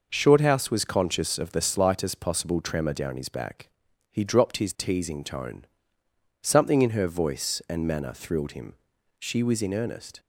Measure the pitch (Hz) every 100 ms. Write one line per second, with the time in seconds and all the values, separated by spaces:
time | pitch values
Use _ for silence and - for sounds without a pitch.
0 | _ - 147 147 147 135 - 107 - 101
1 | 90 - 82 - 85 82 - - 95 92
2 | 95 - - 85 82 87 - 85 78 73
3 | 69 64 65 64 57 - - _ _ _
4 | _ - 101 117 - - 101 - - 90
5 | 82 73 71 69 62 50 - _ _ _
6 | _ _ _ _ - 147 151 143 123 107
7 | 90 85 78 65 - - - 85 82 78
8 | 65 - - 82 71 67 52 - _ _
9 | _ _ - 117 120 113 98 101 117 -
10 | - -